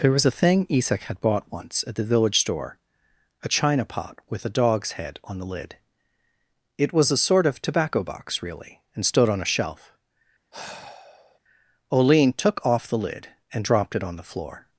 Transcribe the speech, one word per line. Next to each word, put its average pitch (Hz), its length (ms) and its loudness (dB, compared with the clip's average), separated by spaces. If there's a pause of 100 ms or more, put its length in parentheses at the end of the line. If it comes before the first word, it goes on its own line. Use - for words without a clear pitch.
There 135 100 4
was 139 140 2
a 131 60 6
thing 180 360 2
Isak 123 360 0
had - 180 -10
bought 104 300 0
once 90 340 -8
at 117 80 -8
the 110 100 -4
village 110 360 2
store, 73 400 -4 (640)
a - 40 -8
china 147 380 2
pot - 320 -8 (100)
with - 160 -8
a 117 60 -4
dog's 113 440 2
head 73 300 -10
on 98 140 -10
the 92 80 -8
lid. 92 300 -10 (1000)
It 143 160 0
was 156 200 4
a 135 60 0
sort 185 280 2
of 143 160 0
tobacco 147 420 0
box, - 380 -8
really, - 400 -12 (140)
and 107 100 -4
stood 120 240 4
on 98 120 0
a - 40 -4
shelf. - 480 -4 (2000)
Oline 135 420 6
took - 320 0
off 120 220 0
the 120 100 -2
lid - 340 -6 (220)
and 113 120 -4
dropped 107 320 0
it 98 80 -2
on 87 140 -8
the 85 40 -14
floor. - 460 -12 (100)